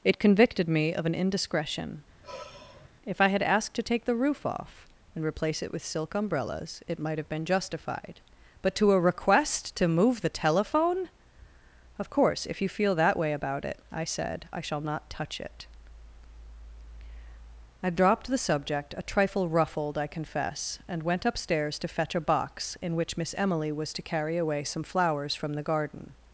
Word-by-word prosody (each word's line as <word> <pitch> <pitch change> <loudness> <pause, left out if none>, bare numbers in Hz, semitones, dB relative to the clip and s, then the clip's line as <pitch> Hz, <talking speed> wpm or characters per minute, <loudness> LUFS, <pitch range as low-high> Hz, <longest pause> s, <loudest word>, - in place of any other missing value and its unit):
It - - +4
convicted 210 -3 +6
me 160 0 +2
of 170 - -3
an 165 - +2
indiscretion. 180 -5 -1 1.0
If 195 -1 -1
I 195 - +8
had 200 +1 +1
asked 205 +2 +2
to 235 - 0
take 235 0 -2
the 245 -1 +2
roof 280 +3 0
off - - -7 0.3
and 160 - -5
replace 155 0 -2
it - - -6
with 160 - -6
silk 160 +1 -4
umbrellas, 185 -7 -3
it 170 - -4
might 155 0 -3
have 155 - -6
been 155 +1 -4
justified. 180 -2 -3 0.4
But 190 0 +1
to 205 -1 +6
a 190 - +6
request 195 - +3
to 180 -4 +3
move 215 +9 +4
the 165 - +1
telephone! 305 - +2 0.9
"Of - - -7
course, - - +3
if - - -7
you 195 - +1
feel 200 +1 +1
that 160 +1 +5
way 155 -3 0
about 140 -1 -3
it," - - -5
I 160 - -4
said, 165 - -4
"I 175 - -6
shall 155 -2 -4
not 155 +1 -5
touch - - -7
it." - - -12 2.2
I 185 - +2
dropped 185 +5 +4
the 265 +1 0
subject, 145 - -1
a - - -5
trifle 195 -2 +1
ruffled, 155 -2 0
I 150 0 -1
confess, 150 -2 -4
and 170 -4 -5
went 175 +4 0
upstairs 155 -10 0
to 175 - -5
fetch 165 +1 -2
a - - +2
box 160 0 -1
in 170 -3 -3
which 165 -1 -2
Miss 165 -2 -3
Emily 170 -6 0
was 150 0 -4
to - - -6
carry 160 0 -2
away 155 -4 -1
some 160 +3 -3
flowers 155 -4 0
from 155 -1 -5
the 150 0 -4
garden. 155 -1 -3
165 Hz, 180 wpm, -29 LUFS, 155-195 Hz, 2.2 s, I